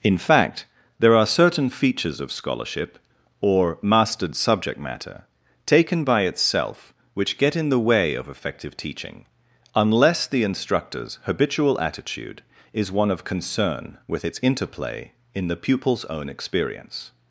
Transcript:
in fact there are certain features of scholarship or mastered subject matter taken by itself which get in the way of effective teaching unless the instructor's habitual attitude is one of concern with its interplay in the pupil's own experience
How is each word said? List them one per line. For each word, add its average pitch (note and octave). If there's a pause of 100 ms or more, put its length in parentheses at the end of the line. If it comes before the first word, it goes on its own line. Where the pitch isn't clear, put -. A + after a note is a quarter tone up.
in G2
fact G#2+ (340)
there A2+
are A2
certain E3+
features B2
of C#2
scholarship - (420)
or F#2
mastered G2+
subject -
matter B1+ (420)
taken E3
by A#2+
itself - (200)
which -
get C#3+
in D#3+
the C3
way G#2+
of B1+
effective -
teaching - (500)
unless A2+
the B2
instructor's F2
habitual C#3+
attitude - (320)
is G#2
one G#2
of F2+
concern F2+ (100)
with E2
its E2+
interplay C2 (220)
in F#2+
the E2+
pupil's B2+
own D2+
experience - (200)